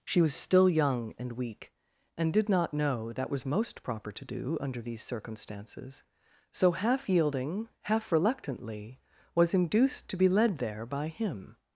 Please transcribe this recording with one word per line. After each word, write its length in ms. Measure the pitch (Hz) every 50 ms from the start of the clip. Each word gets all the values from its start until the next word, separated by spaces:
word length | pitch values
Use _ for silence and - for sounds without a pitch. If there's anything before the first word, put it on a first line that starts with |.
| _
She 160 | - - 175
was 120 | 165 151 135
still 360 | - - - 185 185 190 185
young 440 | 165 156 147 139 131 120 117 110 -
and 160 | - 123 123 117
weak, 380 | 120 127 117 107 _ - _ _ _ _ _ _ _ _ _ _
and 160 | - 165 160 160
did 160 | 208 208 208
not 240 | 196 180 170 - -
know 400 | 147 151 147 131 113 110 117 113
that 160 | 131 131 -
was 160 | 143 131 -
most 380 | 131 139 196 233 - - - _
proper 280 | - 117 107 - 107
to 140 | 101 - 120
do 320 | - 110 110 113 123 165 -
under 220 | - 135 117 123
these 220 | 110 120 117 110 -
circumstances, 1000 | - - 110 - - 110 110 - - 104 101 107 - - 117 113 131 135 - _ _ _ _ _ _ _ _ _ _
so 200 | - - 190 180
half 360 | 165 - 196 233 254 262 -
yielding, 640 | - 185 175 156 151 139 131 127 147 175 208 226 - _ _
half 300 | _ - 214 226 - -
reluctantly 880 | 165 156 165 220 269 - - - 123 104 110 110 107 107 104 113 127 _ _ _ _ _ _ _ _
was 200 | 170 170 165 -
induced 560 | 185 180 156 - 220 254 269 - - - -
to 80 | -
be 100 | 170 190
led 300 | 185 185 208 226 226 180
there 280 | 139 123 110 104 107 113
by 220 | 120 139 139 151
him. 480 | 160 - - 226 196 127 98 92 - 120 _ _ _ _